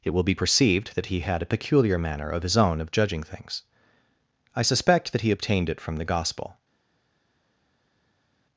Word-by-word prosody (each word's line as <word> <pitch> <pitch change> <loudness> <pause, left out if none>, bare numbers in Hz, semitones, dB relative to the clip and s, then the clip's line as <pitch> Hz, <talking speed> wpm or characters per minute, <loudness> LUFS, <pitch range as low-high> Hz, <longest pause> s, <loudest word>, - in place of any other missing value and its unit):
It - - -2
will 90 0 +1
be 95 0 +1
perceived 95 +2 +3
that - - -4
he 90 -3 -3
had 85 -2 -3
a 85 +6 -2
peculiar 110 - +2
manner 75 -2 -5
of 85 +4 -4
his 90 +4 +1
own 90 -8 +4
of 80 - -10
judging 100 -7 0
things: 80 - -10 0.9
I - - -1
suspect 130 +9 +3
that 125 - -2
he 110 - +2
obtained 95 -4 0
it 80 - -5
from 80 - -8
the 80 - -6
Gospel. 85 -1 -4
90 Hz, 175 wpm, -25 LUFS, 85-110 Hz, 0.9 s, own